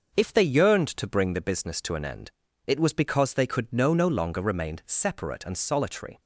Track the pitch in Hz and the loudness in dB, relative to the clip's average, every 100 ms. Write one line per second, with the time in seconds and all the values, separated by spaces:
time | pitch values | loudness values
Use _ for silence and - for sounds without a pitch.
0 | _ - 233 - 180 127 196 208 147 - | _ 0 2 4 4 6 6 4 2 -4
1 | 104 101 92 87 101 92 87 80 - 80 | -2 0 2 0 -2 -4 -4 -8 -4 -4
2 | 73 53 52 _ _ _ - 139 156 - | -4 -8 -16 _ _ _ -2 2 2 2
3 | 147 143 135 - 127 - 113 120 135 170 | 0 2 0 0 0 -2 -2 0 2 4
4 | 180 117 85 85 98 90 80 80 - - | 2 2 0 -2 -2 -2 -4 -8 -8 -4
5 | 202 - 78 - - - - 143 113 - | -4 -4 -8 -8 -8 -8 -2 -2 -2 -6
6 | - - | -14 -14